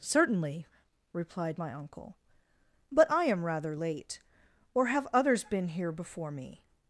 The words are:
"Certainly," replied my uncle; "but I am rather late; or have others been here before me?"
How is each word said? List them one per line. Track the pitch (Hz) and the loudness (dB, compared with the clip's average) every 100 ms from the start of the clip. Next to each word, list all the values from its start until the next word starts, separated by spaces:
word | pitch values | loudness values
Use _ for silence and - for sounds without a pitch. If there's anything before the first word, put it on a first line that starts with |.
"Certainly," | - 294 330 190 156 160 - _ _ _ _ | 2 4 4 2 0 -6 -14 _ _ _ _
replied | 170 170 - 165 156 | -8 -8 -6 -6 -4
my | 160 | -8
uncle; | 131 147 - - - _ _ _ _ _ _ _ | -8 -14 -16 -18 -20 _ _ _ _ _ _ _
"but | 277 311 | 4 6
I | 311 330 | 6 2
am | 185 | 0
rather | 170 160 156 | -2 -4 -4
late; | 151 165 156 - - _ _ _ _ _ | -4 -4 -6 -10 -18 _ _ _ _ _
or | 240 247 | 0 2
have | 285 277 | 0 2
others | 247 277 240 - | 2 4 2 0
been | 196 180 | -2 -2
here | 165 175 | -4 -4
before | 160 170 - 156 | -6 -10 -10 -8
me?" | 143 131 220 _ _ | -8 -12 -18 _ _